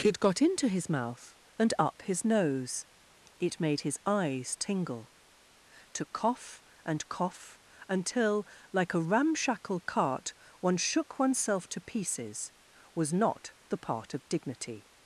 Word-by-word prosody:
It 210 0 +6
got 200 0 +4
into 325 -2 +5
his 185 -7 -1
mouth 125 -5 -3 0.2
and 225 +1 +5
up - - +2
his 190 0 -1
nose; 150 - +2 0.5
it 175 -1 -1
made 150 -4 +2
his 150 -2 -2
eyes 155 -11 +1
tingle. 170 - -3 0.8
To - - -3
cough - - -2 0.2
and 155 -2 -2
cough 180 0 -5 0.3
until, 210 +2 +2 0.3
like 185 -2 +2
a 170 - +4
ramshackle 225 - +2
cart, - - 0 0.3
one 180 0 +3
shook 310 - +1
oneself 240 -8 +3
to 200 - -5
pieces, 130 - -3 0.4
was 165 -1 +1
not 220 +5 +1 0.2
the - - -1
part - - -5
of - - -8
dignity. - - -5
185 Hz, 135 wpm, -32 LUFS, 160-220 Hz, 0.8 s, It